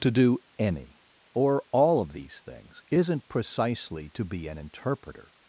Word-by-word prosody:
To 130 - +5
do 125 0 +5 0.2
any 85 - -2 0.4
or 140 +3 +3
all 165 +1 +6
of 80 - -6
these 70 -2 -14
things - - -18
isn't 170 -3 +2
precisely 115 -9 -3
to 115 - -5
be 85 -3 -8
an 75 0 -10
interpreter. 75 0 -7
115 Hz, 155 wpm, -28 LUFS, 80-130 Hz, 0.4 s, all